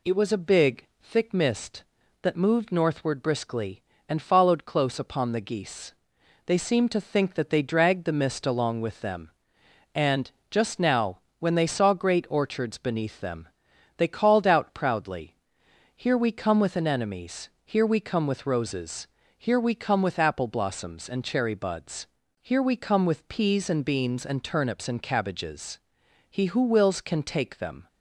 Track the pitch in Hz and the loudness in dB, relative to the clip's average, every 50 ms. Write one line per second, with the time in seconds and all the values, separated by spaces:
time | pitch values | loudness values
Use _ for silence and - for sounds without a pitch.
0 | _ 180 185 190 214 190 220 196 165 156 196 180 151 135 120 - _ _ _ _ | _ 0 0 0 2 0 0 -4 2 4 6 6 6 4 2 -2 _ _ _ _
1 | _ - - 226 220 - - 185 160 131 107 - - - - - - _ _ _ | _ -2 -2 -2 0 0 0 2 2 2 0 -2 -8 -16 -18 -20 -20 _ _ _
2 | _ _ _ _ - 185 175 170 185 208 226 240 214 - 180 170 160 165 156 - | _ _ _ _ -4 -4 -2 2 2 2 2 2 0 0 0 2 2 2 0 0
3 | - 156 151 131 - 156 151 - - - - 117 107 95 95 - _ _ _ _ | -2 -4 -4 -2 -2 -2 -2 -2 -4 -6 -6 -4 -4 -6 -8 -12 _ _ _ _
4 | _ - 151 156 - - 190 185 185 180 175 151 _ - - 160 139 127 - - | _ -4 -4 -4 0 4 6 6 6 6 4 0 _ -4 0 0 0 0 -2 -6
5 | 135 _ - 143 123 120 117 117 98 - 120 104 92 - - - - - _ _ | -10 _ -4 -2 -2 -2 -2 -4 -4 -6 -8 -8 -8 -12 -14 -16 -16 -18 _ _
6 | _ _ _ _ _ _ _ _ _ - 180 180 - - 240 240 240 233 - 208 | _ _ _ _ _ _ _ _ _ 0 0 0 2 2 2 2 2 2 0 -2
7 | - - - 208 190 185 - - 151 _ - 151 143 127 165 165 165 175 190 185 | -4 0 0 0 0 2 0 -4 -2 _ 2 0 0 2 2 4 4 4 4 2
8 | 170 170 156 147 139 131 - - - 135 123 120 120 117 117 113 113 110 - - | -2 -2 0 0 0 0 -2 -2 -4 -2 0 0 0 0 0 -2 -4 -6 -6 -6
9 | - 101 92 87 80 80 _ _ _ _ _ _ _ _ _ _ _ _ _ 151 | -6 -6 -6 -6 -10 -16 _ _ _ _ _ _ _ _ _ _ _ _ _ -2
10 | 151 143 139 135 127 - _ _ _ _ - 202 220 - - - 175 160 135 120 | 0 0 0 0 -2 -6 _ _ _ _ 0 0 0 0 -2 0 2 2 4 2
11 | 110 95 92 _ _ _ _ _ 165 170 170 170 165 160 - - 196 196 202 175 | 2 -2 -4 _ _ _ _ _ -2 0 2 2 0 0 2 2 4 4 4 2
12 | - 190 180 175 170 - - 147 143 - - - 127 113 - - - 127 113 113 | 0 0 0 0 0 0 -2 -2 -2 -2 -4 -6 -6 -6 -6 -6 -6 -4 -4 -2
13 | 110 107 - - - 90 85 82 80 _ _ _ _ _ _ _ _ _ _ - | -4 -6 -8 -8 -8 -8 -8 -8 -14 _ _ _ _ _ _ _ _ _ _ -2
14 | 165 160 - - - 208 214 214 190 196 170 151 - _ _ - 151 131 117 107 | -2 -2 0 2 4 6 6 6 6 4 4 4 2 _ _ -4 -2 -2 -2 -2
15 | - 95 92 85 78 78 _ _ _ _ _ _ _ _ _ _ _ _ _ _ | -4 -8 -10 -10 -10 -14 _ _ _ _ _ _ _ _ _ _ _ _ _ _
16 | - 247 254 240 240 233 220 - - 214 214 214 208 185 - 175 165 156 143 123 | -2 0 0 2 2 0 -2 0 0 2 4 4 4 2 0 -2 -2 0 0 -2
17 | 117 104 95 90 87 87 - - - - _ _ _ _ - 214 220 214 226 214 | -2 -4 -6 -8 -10 -12 -14 -16 -16 -18 _ _ _ _ 0 0 2 2 2 0
18 | - - - 170 156 143 131 - - 139 127 120 117 104 101 90 85 82 - - | -2 -2 -2 -2 0 0 -2 -4 -2 -2 0 0 -2 -4 -6 -10 -10 -10 -12 -14
19 | - _ _ _ _ _ _ _ - 220 240 247 226 233 220 _ - - 208 196 | -16 _ _ _ _ _ _ _ -2 0 0 2 2 0 -2 _ 0 0 2 2
20 | 190 180 - - 160 156 - - 131 113 - 120 101 95 - - - 87 82 80 | 2 0 2 2 2 2 2 0 -4 -4 -2 -2 -2 -2 -4 -8 -10 -12 -12 -12
21 | - - 123 127 123 - - 143 120 113 107 95 - 92 85 82 - - - - | -12 -8 -8 -8 -6 -2 -2 -2 0 0 -2 -4 -4 -6 -6 -6 -10 -14 -14 -14
22 | - _ _ _ _ _ _ _ _ - 254 269 262 262 254 - - - 208 196 | -14 _ _ _ _ _ _ _ _ -2 0 0 2 0 -2 -2 0 0 2 2
23 | 185 175 151 - _ _ - - 214 202 202 202 185 - 170 151 135 151 143 135 | 4 2 0 -2 _ _ -4 0 2 2 2 0 0 0 -2 0 0 0 0 0
24 | 127 123 123 123 - - 139 131 - - - 160 139 123 101 - - - 123 117 | 0 -2 -2 -4 -4 -4 -6 -6 -4 -2 -2 -2 0 -2 -4 -6 -6 -6 -6 -6
25 | - - 131 117 98 101 90 - 90 80 76 73 - - - _ _ _ _ _ | -4 0 0 0 0 -2 -6 -6 -10 -10 -10 -12 -14 -14 -14 _ _ _ _ _
26 | _ _ _ _ _ _ - - 196 180 185 247 254 240 226 214 202 196 185 - | _ _ _ _ _ _ -2 -2 -2 0 2 0 2 4 4 6 6 4 2 0
27 | _ - 175 156 143 - - 156 123 - - _ 95 82 - 69 82 _ _ _ | _ -2 -2 -2 -2 -2 -4 -4 -4 -4 -6 _ -10 -10 -10 -14 -20 _ _ _